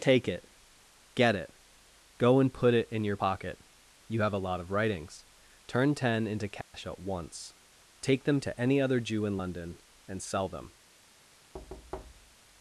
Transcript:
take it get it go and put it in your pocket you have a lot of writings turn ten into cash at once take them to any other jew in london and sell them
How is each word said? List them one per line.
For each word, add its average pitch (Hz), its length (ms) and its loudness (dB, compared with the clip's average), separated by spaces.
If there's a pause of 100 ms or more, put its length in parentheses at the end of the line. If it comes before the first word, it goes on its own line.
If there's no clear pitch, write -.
take 131 260 4
it 90 220 -6 (640)
get 117 220 4
it 87 180 -6 (640)
go 123 220 6
and 135 120 4
put 123 220 4
it 117 180 2
in 110 120 -2
your 101 140 0
pocket 95 440 -4 (480)
you 110 140 -2
have 104 120 2
a 101 60 -2
lot 92 220 -4
of 90 100 -10
writings 98 540 -2 (420)
turn 135 260 2
ten 113 320 0
into 104 220 -4
cash - 400 -12
at 85 140 -10
once 90 520 -8 (480)
take 135 220 0
them 143 160 2
to - 180 -4
any 135 240 2
other 127 200 2
jew 107 240 -2
in 101 120 -2
london 87 460 -8 (260)
and 95 160 -10
sell 95 280 -2
them 73 220 -12 (1900)